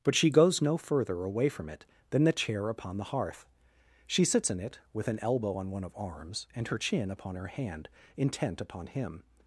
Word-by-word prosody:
But 140 - +3
she 160 - +8
goes 160 +3 +8
no 150 +2 +3
further 115 - -1
away 115 +9 +2
from 80 - -9
it 75 - -14 0.2
than 130 +4 +4
the 160 - +8
chair 110 -9 -1
upon 95 -4 -6
the 100 - -5
hearth. - - -4 0.6
She 180 - +5
sits 240 +4 +4
in 100 -5 -3
it, 115 +6 -9
with 110 -1 -5
an 110 -3 -1
elbow 110 -3 0
on 95 0 -5
one 95 -1 -6
of 90 - -12
arms, 90 -1 -8
and 115 -1 -4
her - - -1
chin 105 -3 0
upon 95 -1 -8
her 95 +1 -8
hand, 90 - -7 0.3
intent - - -1
upon - - -11
him. - - -7
110 Hz, 215 wpm, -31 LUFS, 95-140 Hz, 0.6 s, she